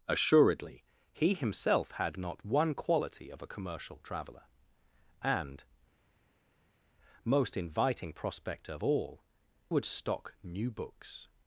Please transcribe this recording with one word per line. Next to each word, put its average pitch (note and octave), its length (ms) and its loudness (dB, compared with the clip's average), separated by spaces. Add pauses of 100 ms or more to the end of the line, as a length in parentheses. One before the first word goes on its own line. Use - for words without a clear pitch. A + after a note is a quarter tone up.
Assuredly F2+ 760 4 (300)
he F#3 220 4
himself B2 560 2
had E2+ 260 -2
not F2 260 -6
one D3 300 2
quality B2+ 560 0
of - 140 -10
a E2 40 -10
commercial F2 540 -8
traveller. - 420 -8 (800)
And, E2 420 -2 (1600)
most C3 340 2
inviting F2+ 560 0
prospect - 540 -6
of D#2+ 160 -6
all, A2 400 -2 (440)
would D#3 160 0
stock - 580 -4
new F#2+ 280 -4
books. - 580 -10 (180)